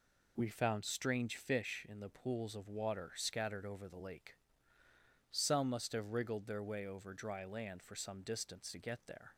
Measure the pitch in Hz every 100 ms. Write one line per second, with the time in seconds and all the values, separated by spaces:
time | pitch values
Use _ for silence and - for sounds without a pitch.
0 | _ _ _ - 117 - 117 107 - -
1 | 135 123 117 - - 127 104 - - 104
2 | 101 - 131 120 113 107 98 104 110 98
3 | 82 - - 117 110 104 101 98 98 87
4 | 95 90 - - _ _ _ - - -
5 | - _ _ - - 147 131 120 - 113
6 | 104 117 117 107 104 104 104 107 98 95
7 | 98 95 110 98 95 110 107 92 - 101
8 | - 98 95 113 - 95 - 90 117 120
9 | - - -